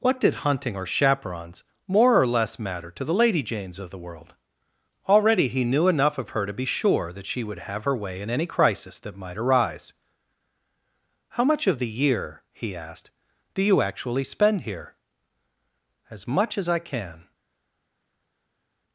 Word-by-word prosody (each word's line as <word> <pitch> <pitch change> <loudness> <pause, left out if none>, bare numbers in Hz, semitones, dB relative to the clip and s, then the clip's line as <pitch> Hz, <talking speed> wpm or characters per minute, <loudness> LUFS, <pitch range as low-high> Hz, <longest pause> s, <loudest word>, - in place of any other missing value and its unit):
What 255 0 +2
did - - +2
hunting 135 -6 -1
or 95 -1 -6
chaperons 90 - 0 0.2
more 230 +6 +6
or - - +5
less 115 -2 0
matter 90 -6 -6
to 85 +10 -7
the 160 - -1
Lady 210 -7 +4
Janes 100 -6 -6
of 95 -3 -10
the 95 - -11
world! 85 -1 -13 0.7
Already 210 -4 +5
he 130 +1 -1
knew 140 +9 +2
enough 150 -4 +3
of 130 - -6
her 100 -2 -2
to 100 - -5
be 130 +6 -4
sure 130 - +1
that 100 0 -12
she 125 - -3
would 105 -5 -8
have 100 +4 -7
her 140 +2 +1
way 95 -5 -6
in 105 +3 -6
any 155 +8 0
crisis - - +1
that 105 - -11
might 95 -1 -11
arise. 125 +2 +1 1.4
"How 240 - 0
much 300 -3 +2
of 180 -7 +3
the 125 -1 -2
year," 130 +3 -1
he 105 -5 -7
asked, 80 -1 -11 0.4
"do 195 - -1
you 195 0 +4
actually 130 +2 -3
spend 210 +6 +2
here?" 100 - -9 1.1
"As 105 -2 -13
much 205 - 0
as 195 -3 -2
I 170 -1 +2
can." 100 - -8
125 Hz, 170 wpm, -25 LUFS, -, 1.4 s, more